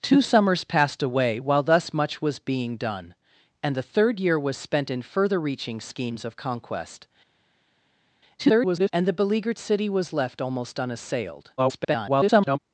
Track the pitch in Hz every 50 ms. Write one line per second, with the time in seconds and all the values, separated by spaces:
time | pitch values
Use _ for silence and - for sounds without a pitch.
0 | - - 269 285 247 - - 220 202 196 185 170 - - - 156 147 139 - -
1 | 147 131 123 131 131 120 110 117 131 135 139 143 139 156 160 175 - - - 151
2 | 147 147 - - 156 151 131 - _ - 135 131 123 120 120 110 123 113 104 95
3 | 87 85 87 _ _ _ _ _ _ _ _ _ - 147 135 131 127 _ - 214
4 | 214 233 254 185 190 175 165 151 139 139 131 - - - - 147 135 143 131 127
5 | 117 - - 196 196 202 202 180 156 147 135 127 - 127 113 110 - - - -
6 | 127 120 117 110 - 117 - - - 135 120 117 - - 110 87 80 - - -
7 | - _ _ _ _ _ _ _ _ _ _ _ _ _ _ _ _ _ _ _
8 | _ _ _ _ _ _ _ - - 277 220 226 247 185 175 165 190 202 - 170
9 | 185 190 180 160 202 202 214 220 190 233 220 - - - 214 196 214 208 196 190
10 | 175 - 160 151 131 123 - - 135 131 131 127 123 - - - 127 123 120 110
11 | - - 143 127 107 87 76 71 - - _ - 131 131 - _ - - 147 117
12 | 104 113 139 135 139 202 - 208 196 - 139 147 _ _